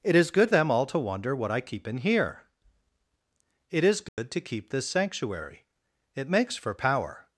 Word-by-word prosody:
It 180 - +3
is 170 0 +6
good 210 +5 +5
them 155 -8 +4
all 130 - +3
to 135 - -2
wonder 100 +7 -3
what 110 -4 -3
I 125 - +1
keep 115 -5 -11
in 115 +3 -5
here! 215 - +1 1.3
It 165 -2 0
is 205 +2 +5
good 115 - -10
to 175 - -3
keep 115 -9 -9
this 135 -1 -2
sanctuary; 185 - -3 0.5
it 135 +4 -7
makes 240 +6 +2
for - - -6
power!" - - -1
140 Hz, 185 wpm, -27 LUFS, 120-195 Hz, 1.3 s, is